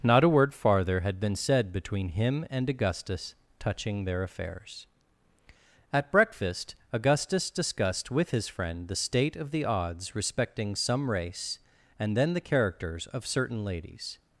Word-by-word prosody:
Not 120 Hz, +3 st, +8 dB
a 170 Hz, -, +9 dB
word 140 Hz, -3 st, +6 dB
farther 95 Hz, -6 st, +3 dB
had 95 Hz, 0 st, -2 dB
been 105 Hz, -1 st, 0 dB
said 120 Hz, 0 st, +2 dB
between 95 Hz, 0 st, -4 dB
him 125 Hz, -, 0 dB
and 130 Hz, 0 st, -2 dB
Augustus 100 Hz, -, -2 dB, 0.2 s
touching 100 Hz, -2 st, -3 dB
their 90 Hz, 0 st, -2 dB
affairs. 95 Hz, -, -9 dB, 1.1 s
At 140 Hz, 0 st, +1 dB
breakfast 195 Hz, -, +3 dB, 0.2 s
Augustus 145 Hz, +9 st, +2 dB
discussed 95 Hz, -, -1 dB
with 160 Hz, +7 st, +1 dB
his 115 Hz, -7 st, 0 dB
friend 85 Hz, -1 st, -6 dB
the 95 Hz, -, -6 dB
state 135 Hz, +8 st, +2 dB
of 150 Hz, -3 st, -8 dB
the 155 Hz, -2 st, -1 dB
odds 90 Hz, -1 st, -3 dB
respecting 105 Hz, -1 st, -2 dB
some 120 Hz, +5 st, +1 dB
race 90 Hz, -3 st, -3 dB, 0.4 s
and 105 Hz, +1 st, -1 dB
then 145 Hz, +7 st, +4 dB
the 175 Hz, -, -1 dB
characters 90 Hz, -, 0 dB
of 130 Hz, -4 st, -6 dB
certain 120 Hz, -5 st, -1 dB
ladies. 90 Hz, -5 st, -7 dB
110 Hz, 150 wpm, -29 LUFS, 95-140 Hz, 1.1 s, a